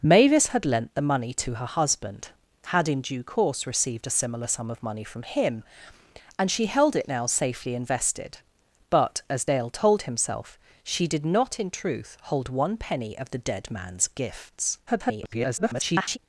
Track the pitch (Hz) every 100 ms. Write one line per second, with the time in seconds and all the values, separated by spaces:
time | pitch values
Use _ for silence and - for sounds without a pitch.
0 | 147 185 277 302 - 240 147 113 113 -
1 | 143 139 120 - - 117 123 - 147 -
2 | 104 101 - _ _ _ - 180 156 135
3 | 127 127 123 - 185 131 - - - 113
4 | - - 120 117 117 - 113 117 113 107
5 | 107 120 - 285 196 113 - - - -
6 | - - - - 196 - 220 277 294 170
7 | - 123 120 - 131 120 131 120 123 127
8 | - - - - _ _ _ _ _ 165
9 | 127 - - 131 - 135 117 - 214 208
10 | - 117 - 110 - - _ _ - -
11 | 170 156 151 196 254 - 190 - 190 113
12 | 110 - - 143 127 127 156 220 - 151
13 | 110 - 131 127 123 98 - 104 92 90
14 | - - 117 - - - - - - 233
15 | - 214 - - 247 120 214 - - 175
16 | - -